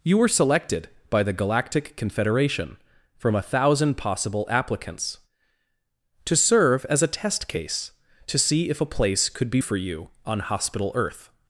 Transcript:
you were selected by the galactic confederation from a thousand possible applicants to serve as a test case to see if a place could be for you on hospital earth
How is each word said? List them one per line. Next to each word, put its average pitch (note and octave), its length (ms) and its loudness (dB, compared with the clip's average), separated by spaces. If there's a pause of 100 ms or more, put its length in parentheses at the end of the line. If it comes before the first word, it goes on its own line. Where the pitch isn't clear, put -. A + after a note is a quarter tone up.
you F3+ 140 4
were A#3 100 4
selected C#3 600 2 (200)
by G#2+ 120 4
the G2+ 120 0
galactic A2 600 -2
confederation G#2+ 800 -2 (400)
from G#2+ 180 2
a G2+ 60 2
thousand C#3+ 540 2
possible G#2 540 -4
applicants - 720 -4 (1040)
to E3 100 0
serve D#3 500 4
as D3 180 2
a D#3+ 40 2
test - 400 -4
case - 440 -8 (340)
to - 140 -2
see D#3+ 300 2
if C#3+ 120 -2
a D#3 40 2
place G2 440 0
could A#2+ 220 -4
be B2+ 100 2
for - 140 -2
you E2+ 340 -6 (140)
on A2 160 -4
hospital G2 540 -4
earth - 360 -4 (200)